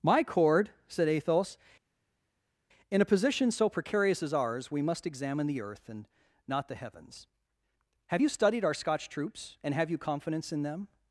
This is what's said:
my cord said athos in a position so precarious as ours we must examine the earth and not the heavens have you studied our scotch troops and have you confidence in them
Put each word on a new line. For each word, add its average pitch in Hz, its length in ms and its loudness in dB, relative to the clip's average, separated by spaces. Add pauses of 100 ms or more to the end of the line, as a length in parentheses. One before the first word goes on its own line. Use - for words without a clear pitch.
my 262 200 6
cord 165 480 4 (160)
said 170 200 0
athos 160 500 0 (1300)
in 202 100 4
a 196 40 6
position 247 460 2
so 220 180 2
precarious 196 520 0
as 151 120 -2
ours 123 360 -2
we 147 120 -2
must 160 240 -2
examine 143 420 -4
the 139 140 -4
earth 104 280 -12
and 107 180 -12 (400)
not 135 200 -4
the 123 80 -8
heavens 110 520 -16 (800)
have 175 140 2
you 285 100 4
studied 220 380 2
our 151 100 2
scotch - 340 -4
troops - 540 -8
and 143 120 -2
have 160 160 0
you 165 80 -2
confidence 156 540 -4
in 147 100 -2
them 156 260 -6 (220)